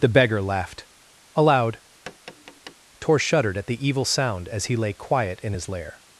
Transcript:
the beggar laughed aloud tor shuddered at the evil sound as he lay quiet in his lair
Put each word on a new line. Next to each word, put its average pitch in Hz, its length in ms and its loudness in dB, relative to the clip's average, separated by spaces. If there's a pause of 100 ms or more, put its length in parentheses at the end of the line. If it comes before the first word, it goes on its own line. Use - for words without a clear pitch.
the 135 80 4
beggar 110 320 4
laughed 95 460 -4 (480)
aloud 131 440 4 (1200)
tor 151 220 2
shuddered 110 360 0
at 101 120 -6
the 120 180 -4
evil 135 180 0
sound 101 440 -2
as 107 160 -6
he 127 100 -2
lay 107 180 -2
quiet 113 520 -2
in 104 80 -4
his 95 180 -6
lair 87 340 -10 (180)